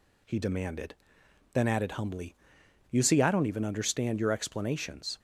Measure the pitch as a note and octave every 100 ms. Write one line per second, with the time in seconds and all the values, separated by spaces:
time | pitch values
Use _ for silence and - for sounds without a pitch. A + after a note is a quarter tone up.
0 | _ _ - A2+ G2 F#2 F#2 D#2 - -
1 | _ _ _ _ _ B2 A#2 A2 G2+ -
2 | G#2+ F2+ E2+ _ _ - _ _ _ B2
3 | B2 D#3 C3+ G3 B2+ G#2 G#2+ G2+ - -
4 | A#2+ A2 A2 G#2+ - A2 G#2 D3+ - C#2
5 | - -